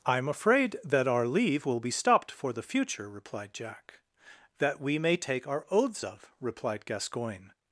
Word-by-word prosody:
"I'm 130 +1 +2
afraid 225 - +3
that 140 -4 +2
our 120 -1 +2
leave 150 - +2
will 120 -3 0
be 120 +1 -4
stopped 245 - +4
for 130 -3 -5
the 115 - -7
future," 240 - -2
replied 105 0 -12
Jack. - - -13 0.6
"That - - +1
we 145 +3 0
may 165 +2 +3
take 130 -7 -3
our 145 +2 -4
oaths 220 +2 +2
of," - - -11
replied - - -5
Gascoigne. 110 -6 -6
135 Hz, 170 wpm, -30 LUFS, 120-175 Hz, 0.6 s, stopped